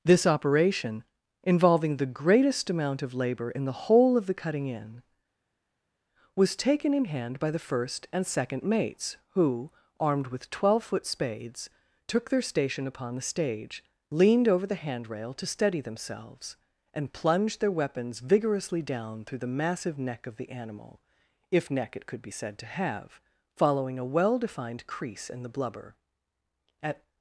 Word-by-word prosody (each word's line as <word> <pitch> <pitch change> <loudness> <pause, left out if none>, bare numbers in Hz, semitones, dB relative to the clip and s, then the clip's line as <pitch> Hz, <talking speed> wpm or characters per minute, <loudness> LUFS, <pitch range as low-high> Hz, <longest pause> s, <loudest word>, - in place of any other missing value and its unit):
This 180 +2 +8
operation, 150 - +3 0.4
involving 170 -4 +5
the 130 -3 -3
greatest 225 - +5
amount 145 -5 -2
of 130 -3 -6
labor 125 -2 -2
in 135 +3 -4
the 130 -2 -6
whole 245 +3 +8
of 230 - 0
the 190 - 0
cutting 155 -5 -5
in, 115 -1 -9 1.3
was 190 0 +4
taken 290 +6 +2
in 280 -1 +3
hand 130 - -6
by 155 0 -1
the 165 - -3
first 125 -3 -4
and 185 +2 -1
second 130 -5 -2
mates, 210 0 -1 0.2
who, 140 -7 +2 0.3
armed 145 -3 +1
with 130 0 -10
twelve 210 +3 +3
foot 195 -3 -3
spades, 120 0 -5 0.4
took 235 +3 -1
their 265 -1 +3
station 135 - -1
upon 125 -2 -8
the - - -7
stage, 125 -7 -4 0.3
leaned 215 +10 +6
over 190 -2 +4
the 205 0 -3
handrail 120 - -7
to 160 - -8
steady 195 -4 +1
themselves, 110 -3 -11 0.4
and 145 -4 -6
plunged 185 +7 +1
their 210 -2 +2
weapons 125 - -4
vigorously 200 - +2
down 110 -7 -7
through 130 - -9
the 125 - -6
massive 160 +4 -2
neck 125 -2 -6
of 115 -4 -11
the 130 - -10
animal, 115 -5 -13 0.5
if 175 -2 +3
neck 130 -6 -3
it - - -14
could - - -10
be - - -14
said - - -8
to - - -12
have, - - -5 0.4
following 135 -4 +2
a 125 - -5
well 175 - +3
defined 130 - -6
crease 115 - -9
in 125 - -11
the 125 - -9
blubber. 130 -1 -7 0.9
At - - -6
145 Hz, 165 wpm, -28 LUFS, 125-185 Hz, 1.3 s, This